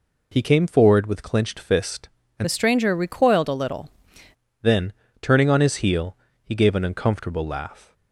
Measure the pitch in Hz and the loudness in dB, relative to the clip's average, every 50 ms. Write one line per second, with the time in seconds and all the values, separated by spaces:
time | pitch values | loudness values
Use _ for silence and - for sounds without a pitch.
0 | _ _ _ _ _ _ - 127 - - 147 156 175 170 - 135 117 104 104 104 | _ _ _ _ _ _ -4 -4 2 2 2 2 2 2 4 6 6 6 6 4
1 | 101 107 101 - - - - 110 113 - - - - - 98 90 - - - - | 2 -2 -8 -8 -6 -4 -2 -2 -2 -4 -8 -16 -2 -2 -2 -2 -2 -6 -14 -16
2 | - _ _ _ _ _ _ _ - 170 - - - 226 240 247 226 208 185 170 | -18 _ _ _ _ _ _ _ -6 -6 -4 -2 0 0 0 0 0 -2 -2 -4
3 | 180 175 - - 262 247 220 175 156 151 139 135 135 127 - - 147 - _ _ | -6 -8 -2 0 2 4 4 2 0 -2 -4 -6 -6 -6 -8 -10 -12 -16 _ _
4 | _ _ _ - - _ _ _ _ _ _ _ - 113 113 98 90 98 - _ | _ _ _ -20 -20 _ _ _ _ _ _ _ 0 2 2 2 0 -4 -10 _
5 | _ _ _ _ - - 131 131 139 143 143 143 143 139 - - 113 98 90 82 | _ _ _ _ 0 2 2 2 4 2 2 2 2 0 -2 -2 -2 0 0 0
6 | 82 90 - _ _ _ _ _ _ _ 113 107 110 107 101 98 92 87 87 - | -4 -6 -12 _ _ _ _ _ _ _ 0 2 2 2 2 2 -4 -4 -6 -2
7 | - 117 107 - - 90 85 82 80 76 71 69 76 - - - - _ _ _ | -2 -2 -2 -2 -8 -8 -6 -6 -6 -6 -8 -10 -10 -12 -16 -20 -20 _ _ _
8 | _ _ | _ _